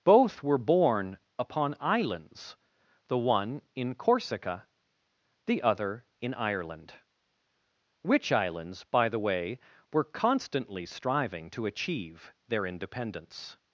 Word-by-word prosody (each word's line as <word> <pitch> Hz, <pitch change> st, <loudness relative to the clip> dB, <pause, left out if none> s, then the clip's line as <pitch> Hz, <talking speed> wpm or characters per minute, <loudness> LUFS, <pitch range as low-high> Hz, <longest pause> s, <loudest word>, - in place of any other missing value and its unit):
Both 215 Hz, -, +8 dB
were 145 Hz, 0 st, +4 dB
born 115 Hz, -, +4 dB, 0.2 s
upon 145 Hz, +3 st, -1 dB
islands 175 Hz, -, -1 dB, 0.5 s
the 125 Hz, -, +1 dB
one 120 Hz, +2 st, +1 dB
in 130 Hz, -1 st, -4 dB
Corsica, 240 Hz, 0 st, 0 dB, 0.8 s
the 235 Hz, +1 st, +1 dB
other 105 Hz, +4 st, +1 dB, 0.2 s
in 125 Hz, +2 st, -3 dB
Ireland 95 Hz, -9 st, -4 dB, 1.1 s
which -, -, +3 dB
islands, 90 Hz, +1 st, 0 dB
by 120 Hz, -3 st, +4 dB
the 115 Hz, 0 st, -2 dB
way, 105 Hz, +3 st, -1 dB, 0.3 s
were 155 Hz, 0 st, +4 dB
constantly 140 Hz, -, -1 dB
striving 115 Hz, -, -2 dB
to 115 Hz, -3 st, -5 dB
achieve 100 Hz, -, -5 dB, 0.2 s
their 110 Hz, -5 st, 0 dB
independence. 105 Hz, +5 st, -8 dB
120 Hz, 110 wpm, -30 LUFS, 95-145 Hz, 1.1 s, Both